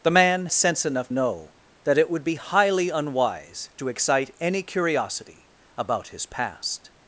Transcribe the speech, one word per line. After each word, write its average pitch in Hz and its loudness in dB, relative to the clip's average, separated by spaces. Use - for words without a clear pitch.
The 165 4
man 180 4
sense - 0
enough 131 -2
know 113 -2
that 143 4
it 160 4
would 165 -2
be 160 -2
highly 185 2
unwise 127 -2
to 131 -4
excite 135 0
any 185 -2
curiosity 160 -4
about 113 -4
his - -8
past. - -8